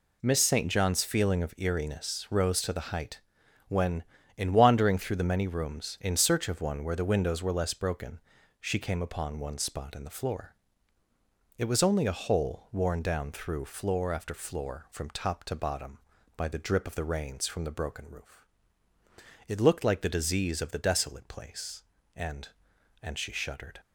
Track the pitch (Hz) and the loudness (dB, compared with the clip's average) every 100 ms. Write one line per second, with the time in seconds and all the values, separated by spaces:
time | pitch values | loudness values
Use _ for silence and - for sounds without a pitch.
0 | _ _ 120 135 - 123 90 104 95 90 | _ _ 2 4 6 4 4 4 4 2
1 | - 110 101 92 85 - 92 87 76 71 | 0 2 4 4 0 0 0 0 -2 -6
2 | - - - 101 92 90 - 87 - 82 | -8 -8 0 2 4 2 -2 -4 -4 -4
3 | 110 - _ _ _ _ _ 98 90 85 | -6 -12 _ _ _ _ _ 2 2 0
4 | - _ _ - 92 101 120 117 107 92 | -6 _ _ -4 4 8 8 8 4 2
5 | - 95 90 90 98 85 76 73 - - | 0 0 2 2 0 -2 -4 -6 -12 -6
6 | 98 87 - 165 - - 76 71 78 85 | -2 2 4 2 0 -4 -4 -4 -4 -2
7 | 90 104 87 82 92 87 85 - 92 87 | 2 4 2 0 0 0 -2 -2 -4 -4
8 | 64 85 _ _ _ _ - 101 - 90 | -10 -14 _ _ _ _ -4 -4 -2 -2
9 | 85 - 76 73 73 73 - - 69 73 | -2 -4 -6 -4 -6 -6 -6 -6 -10 -12
10 | 71 - 131 104 - _ _ _ _ _ | -12 -4 -4 -4 -10 _ _ _ _ _
11 | _ _ _ _ _ - 117 120 185 202 | _ _ _ _ _ -4 0 2 4 4
12 | 120 87 - 95 67 - - 98 90 85 | 2 -2 2 2 2 -6 -8 0 2 2
13 | 85 80 71 - - 78 67 - 101 92 | 0 -2 -4 -8 -6 -6 -6 -6 -2 0
14 | 90 80 - 78 - 82 67 64 - - | 0 -4 -6 -10 -8 -6 -6 -8 -14 -10
15 | 73 - 98 85 - 80 80 69 65 69 | -8 -4 -2 -4 -6 -4 -4 -4 -8 -16
16 | _ _ _ - 80 78 - 95 - - | _ _ _ -4 -4 -4 2 0 2 -4
17 | 78 80 71 67 - - 80 76 78 - | -2 -2 -4 -6 -6 -4 -6 -4 -6 -6
18 | 76 - - - _ _ _ _ _ _ | -16 -18 -20 -20 _ _ _ _ _ _
19 | _ - - - - 101 127 165 113 95 | _ -20 -20 -20 -6 6 6 6 2 2
20 | 87 85 78 95 92 78 78 - 95 87 | 0 0 0 0 0 -2 -4 0 2 2
21 | - 69 - - - - - - _ _ | -2 -8 -14 -16 -12 -12 -12 -12 _ _
22 | _ - 85 69 67 _ _ _ _ _ | _ -8 -6 -6 -14 _ _ _ _ _
23 | - 76 - - - 67 - - _ | -10 -8 -8 -6 -6 -8 -12 -18 _